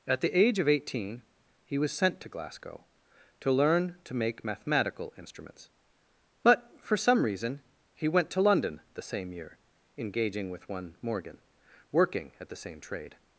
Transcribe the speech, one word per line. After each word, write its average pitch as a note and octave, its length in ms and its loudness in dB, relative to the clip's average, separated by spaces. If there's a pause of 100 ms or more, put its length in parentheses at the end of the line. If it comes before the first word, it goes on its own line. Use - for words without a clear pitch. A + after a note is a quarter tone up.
At C3 140 0
the E3 140 0
age G#3 220 4
of D#3 100 2
eighteen A#2+ 540 0 (420)
he C#3 140 -4
was D3 140 0
sent - 300 0
to A2 80 -14
Glasgow E2 560 -10 (540)
to C3+ 120 0
learn E3+ 520 4
to - 120 -8
make A2+ 280 -2
mathematical G#2+ 720 -2
instruments, - 540 -16 (720)
but A#3+ 300 4 (100)
for - 160 0
some A#3+ 260 4
reason A2+ 380 -2 (320)
he - 140 -4
went E3+ 240 2
to F#3+ 100 0
London C#3 400 4 (140)
the - 80 -8
same F#2 280 -6
year, E2 280 -12 (380)
engaging G#2 520 -2
with F2+ 180 -10
one F2+ 360 -8
Morgan, F2+ 340 -4 (540)
working B2 480 2
at F2+ 100 -12
the - 60 -10
same D#2+ 260 -12
trade. D2+ 380 -10 (200)